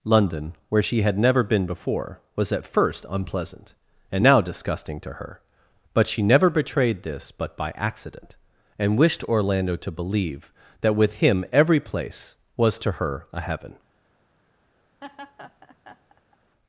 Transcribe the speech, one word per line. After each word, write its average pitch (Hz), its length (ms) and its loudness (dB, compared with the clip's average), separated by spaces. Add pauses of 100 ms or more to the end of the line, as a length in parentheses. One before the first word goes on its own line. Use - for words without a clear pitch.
London, 87 520 2 (140)
where 107 120 2
she 110 220 0
had 101 160 0
never 123 240 4
been 101 240 0
before, 87 540 -6 (140)
was 107 160 0
at 82 140 -4
first - 420 0
unpleasant, - 680 -6 (360)
and 95 140 0
now 127 180 6
disgusting 80 600 -6
to - 140 -12
her; - 260 -14 (520)
but 110 140 4
she - 160 -2
never 143 260 6
betrayed 135 540 -2
this 69 300 -8
but - 240 -8
by 78 180 -6
accident, - 640 -8 (420)
and 104 180 2
wished 156 280 2
Orlando 98 500 2
to 85 160 -8
believe 87 600 -4 (300)
that 107 120 2
with 107 220 2
him 98 340 2
every 151 300 4
place - 560 -8 (200)
was 113 220 2
to 101 140 -2
her 71 400 -4
a 85 80 -6
heaven. 82 340 -8 (3000)